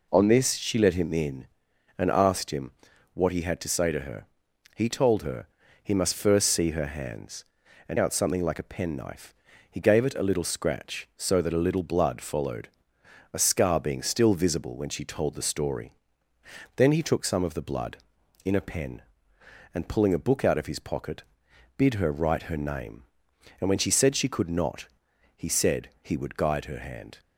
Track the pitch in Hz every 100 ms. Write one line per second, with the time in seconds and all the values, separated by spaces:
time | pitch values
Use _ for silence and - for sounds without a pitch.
0 | _ 90 104 123 127 - - 113 101 87
1 | 80 82 73 65 62 _ _ _ _ -
2 | 92 - 98 92 - 73 65 _ _ _
3 | _ - 90 90 85 82 - - 85 73
4 | 67 53 - _ _ _ _ - 117 -
5 | 127 107 80 60 - _ _ _ - 98
6 | 87 - 104 101 - - 82 78 71 73
7 | 64 53 50 - - _ _ - - 85
8 | 90 - 85 90 85 78 - - 87 71
9 | 50 - - _ _ - _ 92 107 110
10 | 131 - 98 90 80 - 82 69 - -
11 | - _ - 92 82 82 87 92 78 87
12 | 78 58 - 76 69 57 - _ _ _
13 | - - _ 80 - - 95 80 73 65
14 | - - 113 90 87 76 69 62 71 -
15 | 71 - 73 - - - 71 64 55 _
16 | _ _ _ _ - - - - 131 151
17 | - 120 - 95 87 78 69 67 58 -
18 | _ _ _ _ 92 98 - 87 67 62
19 | _ _ _ _ - - - 87 82 -
20 | 104 82 90 - 95 73 73 69 - 71
21 | - 78 _ _ _ - _ - 139 110
22 | 82 73 80 78 - 78 73 69 57 55
23 | - _ _ _ - - 95 95 101 -
24 | 139 139 135 - 85 85 78 - - _
25 | _ _ _ _ 82 - 95 65 - _
26 | - 73 67 - 78 73 78 65 65 58
27 | 52 - _